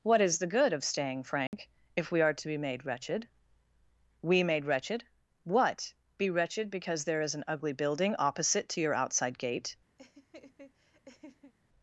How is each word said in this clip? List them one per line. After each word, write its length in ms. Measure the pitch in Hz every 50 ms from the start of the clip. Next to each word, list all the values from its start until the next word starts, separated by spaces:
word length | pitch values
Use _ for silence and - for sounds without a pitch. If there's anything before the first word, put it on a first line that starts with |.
| _
"What 160 | 214 233 220
is 200 | 202 180 165 -
the 100 | 185 170
good 240 | 175 247 294 262 165
of 100 | 143 -
staying, 380 | - - 156 143 135 131 131
Frank, 480 | 131 - - 143 131 135 - - - _ _ _ _ _ _
if 160 | 175 160 -
we 100 | 175 165
are 120 | 160 156 151
to 140 | - -
be 100 | 156 151
made 280 | 147 147 135 127 127 139
wretched?" 440 | 139 123 131 - - 160 220 233 - _ _ _ _ _ _ _ _ _ _ _ _ _ _ _ _ _ _ -
"We 180 | 160 185 185
made 240 | 180 170 156 151 143
wretched. 380 | 143 143 131 - - 214 233 - _ _ _ _ _ _ _ _
What! 500 | 170 185 247 247 156 - - - - _ _ _ _ _
be 140 | - 196 196
wretched 400 | 170 175 170 170 - 214 220 208
because 320 | 196 185 - 185 165 156 147
there 180 | 170 160 156
is 140 | 156 151 151
an 100 | 147 -
ugly 260 | - 156 139 156 151 135
building 420 | 131 147 143 147 147 185 202 214
opposite 520 | - 139 143 - - 156 - - 202 - -
to 120 | - 175
your 140 | 160 151 131
outside 420 | 120 131 - - - 131 127 127
gate? 380 | - - 123 120 - - - - _ _ _ _ _ 262 - _ 285 _ _ - 302 - 269 _ - 277 269 _ _ _ _ _ _ _ 277 247 _ - 294 - _ - 269 _ _ _ _ _ _